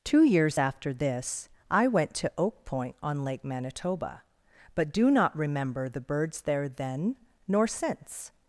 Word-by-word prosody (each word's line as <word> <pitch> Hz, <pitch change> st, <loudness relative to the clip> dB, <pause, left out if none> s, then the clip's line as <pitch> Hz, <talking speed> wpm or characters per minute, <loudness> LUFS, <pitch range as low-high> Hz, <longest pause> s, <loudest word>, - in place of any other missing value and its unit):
Two 305 Hz, +1 st, +7 dB
years 160 Hz, -, +5 dB
after 135 Hz, +1 st, 0 dB
this 130 Hz, -2 st, -3 dB, 0.2 s
I 220 Hz, -, +5 dB
went 190 Hz, -, +2 dB
to -, -, -1 dB
Oak 185 Hz, +7 st, -1 dB
Point 130 Hz, -2 st, -5 dB
on 145 Hz, -2 st, -3 dB
Lake 135 Hz, -1 st, -5 dB
Manitoba, 135 Hz, +8 st, -5 dB, 0.5 s
but 160 Hz, -4 st, 0 dB
do 240 Hz, +7 st, +5 dB
not 255 Hz, -, +5 dB
remember 135 Hz, -3 st, -2 dB
the 140 Hz, -, -7 dB
birds 150 Hz, +5 st, -3 dB
there 145 Hz, -1 st, -1 dB
then 135 Hz, -, -4 dB, 0.3 s
nor 210 Hz, +4 st, +4 dB
since." 320 Hz, +9 st, -5 dB
145 Hz, 155 wpm, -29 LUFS, 135-185 Hz, 0.5 s, Two